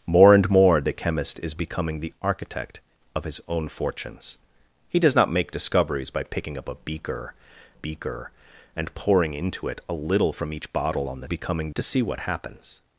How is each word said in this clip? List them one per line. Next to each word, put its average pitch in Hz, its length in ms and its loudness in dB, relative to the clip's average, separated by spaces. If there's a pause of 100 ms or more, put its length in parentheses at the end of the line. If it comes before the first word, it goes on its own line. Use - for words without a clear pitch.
More 92 260 10
and 98 160 6
more 95 320 6
the 82 120 -2
chemist 78 500 -4
is 80 100 -4
becoming 80 460 -4
the 78 220 -6
architect - 600 -6 (340)
of 76 80 -4
his 76 240 -8
own 82 200 -2
fortunes. - 720 -8 (520)
He 175 100 0
does 151 160 4
not 117 160 4
make 87 200 -2
discoveries 73 580 0
by 69 140 -4
picking - 340 -8
up 65 100 -10
a 65 80 -8
beaker 65 600 -10 (360)
beaker 64 600 -10 (440)
and 80 180 -6
pouring 87 400 2
into 80 340 -4
it - 200 -8
a 87 60 -4
little 82 380 0
from 78 200 -6
each 78 200 -10
bottle 71 360 -2
on 65 120 -8
the 65 80 -12
becoming 80 500 -4
to - 60 -2
see 127 200 0
what 87 200 -4
happens. - 600 -8 (180)